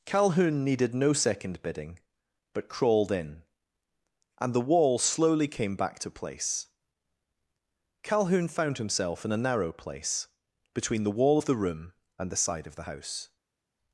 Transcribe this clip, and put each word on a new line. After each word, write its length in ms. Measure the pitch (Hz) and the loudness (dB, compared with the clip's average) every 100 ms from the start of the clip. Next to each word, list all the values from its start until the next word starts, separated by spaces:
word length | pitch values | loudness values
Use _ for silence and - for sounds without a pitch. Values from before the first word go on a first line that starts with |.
Calhoun 600 | - 196 202 165 175 147 | 0 2 4 4 2 2
needed 280 | 139 127 123 | 0 2 2
no 200 | 127 139 | 2 2
second 480 | 143 120 98 95 87 | 4 2 0 -6 -6
bidding, 380 | 85 78 76 85 _ _ _ _ _ | -8 -8 -10 -14 _ _ _ _ _
but 160 | - - | -8 -8
crawled 420 | - 123 107 101 | 0 4 4 2
in, 320 | 95 76 76 _ _ _ _ _ _ _ _ _ _ | -2 -4 -12 _ _ _ _ _ _ _ _ _ _
and 140 | 123 | 0
the 140 | 120 123 | 0 4
wall 320 | 175 143 120 | 4 6 4
slowly 480 | - - 160 156 147 | 0 4 4 4 0
came 280 | - 104 | 0 -4
back 240 | 98 95 - | -2 -4 -4
to 120 | 92 | -12
place. 560 | - 80 69 - - - _ _ _ _ _ _ _ _ _ _ _ _ _ | -8 -10 -6 -6 -6 -8 _ _ _ _ _ _ _ _ _ _ _ _ _
Calhoun 440 | - 214 185 185 170 | -2 0 4 2 0
found 300 | - 151 127 | -2 -2 -2
himself 480 | 104 - 90 85 | -2 -2 -2 -4
in 60 | 110 | -2
a 60 | 110 | -2
narrow 340 | 131 120 82 | 0 0 -2
place, 560 | - - 71 - - - _ _ _ _ | -4 -12 -8 -6 -6 -8 _ _ _ _
between 300 | - - 113 | -6 -2 -2
the 80 | 104 | 0
wall 260 | 104 135 | 2 4
of 100 | 151 | 4
the 120 | 147 120 | 2 0
room 360 | 95 80 82 _ _ - | 0 -4 -14 _ _ -10
and 140 | 92 | -6
the 60 | 85 | -4
side 300 | - 82 76 | -4 -4 -10
of 80 | |
the 160 | 73 80 | -14 -12
house. 440 | 73 - - - _ _ _ _ _ _ | -12 -12 -12 -14 _ _ _ _ _ _